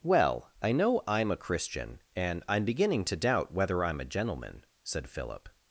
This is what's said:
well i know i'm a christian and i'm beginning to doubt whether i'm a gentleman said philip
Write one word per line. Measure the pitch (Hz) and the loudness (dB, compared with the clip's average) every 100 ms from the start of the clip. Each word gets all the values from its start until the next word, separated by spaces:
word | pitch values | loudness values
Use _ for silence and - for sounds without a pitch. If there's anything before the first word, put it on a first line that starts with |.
well | 165 180 76 60 - - | 4 6 6 2 -8 -4
i | 107 | 0
know | 131 214 247 - | 2 2 2 0
i'm | 107 107 | 0 2
a | 90 | -2
christian | - 85 - - 57 58 _ | 0 -2 -2 -6 -8 -12 _
and | - 90 85 - | -2 -2 -2 0
i'm | 104 | 0
beginning | 104 123 208 139 | 0 2 2 2
to | 92 | 0
doubt | 87 117 117 - | 0 2 2 0
whether | 87 98 90 | 0 2 2
i'm | 87 73 | 0 -2
a | |
gentleman | 65 95 113 69 53 - - _ | -4 -2 -2 -4 -8 -14 -20 _
said | - 80 - | -6 -6 -6
philip | - 60 50 - _ _ | -8 -8 -10 -14 _ _